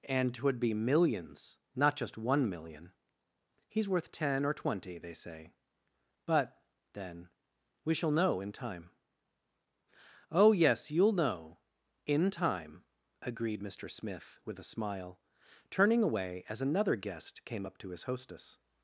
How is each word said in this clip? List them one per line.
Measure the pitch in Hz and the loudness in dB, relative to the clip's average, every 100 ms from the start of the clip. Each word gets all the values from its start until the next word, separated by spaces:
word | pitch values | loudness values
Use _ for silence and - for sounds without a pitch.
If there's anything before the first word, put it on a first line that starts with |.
"And | - 131 127 | -2 0 0
'twould | 120 139 123 | 0 -2 0
be | 120 | 0
millions, | 107 117 151 170 104 78 71 - - _ | 0 2 4 4 2 -6 -14 -16 -18 _
not | 127 147 | 2 2
just | 143 117 - | 2 -8 -4
one | 113 143 117 | 0 2 2
million. | 85 80 76 90 _ _ _ _ _ _ _ _ | -2 -10 -14 -18 _ _ _ _ _ _ _ _
He's | 220 202 | -2 0
worth | 180 - | -2 -2
ten | - 147 139 | -4 0 2
or | 143 | 0
twenty, | 147 156 101 92 85 | 0 -2 -2 -6 -10
they | 87 | -10
say. | 82 90 80 80 _ _ _ _ _ _ _ | -10 -10 -12 -16 _ _ _ _ _ _ _
But, | - 156 123 _ _ _ _ | 2 2 2 _ _ _ _
then, | 101 92 85 87 _ _ _ _ _ | -10 -8 -10 -16 _ _ _ _ _
we | - | -2
shall | 160 165 | 0 2
know | 151 180 95 | 2 2 2
in | 101 | -2
time." | - 120 90 85 _ _ _ _ _ _ _ _ _ _ - - - _ | -6 -8 -8 -12 _ _ _ _ _ _ _ _ _ _ -20 -20 -20 _
"Oh, | 160 214 | 8 8
yes, | 196 156 113 - | 8 6 4 0
you'll | 151 208 | 4 4
know, | 190 139 87 80 - _ _ _ _ - | 4 2 0 -8 -18 _ _ _ _ 0
in | 147 185 | 2 2
time," | 175 170 92 78 82 _ _ _ _ | 2 0 0 -6 -16 _ _ _ _
agreed | - 117 113 104 | -8 -4 -4 -4
Mister | 101 - 92 | -8 -8 -10
Smith | - 107 90 - - | -8 -8 -8 -12 -14
with | - 95 | -12 -10
a | - | -8
smile, | - 107 98 90 98 _ _ - - _ | -4 -4 -4 -8 -14 _ _ -20 -20 _
turning | - 208 233 | 2 4 6
away | 196 107 92 90 - | 4 2 -2 -6 -8
as | 110 | -4
another | 135 175 202 | 0 2 2
guest | 113 101 82 - - | 0 -2 -8 -12 -16
came | - 110 | -8 -6
up | 95 _ | -6 _
to | 98 | -10
his | 87 | -8
hostess. | - 127 - 80 - - _ _ | -6 -6 -8 -14 -16 -18 _ _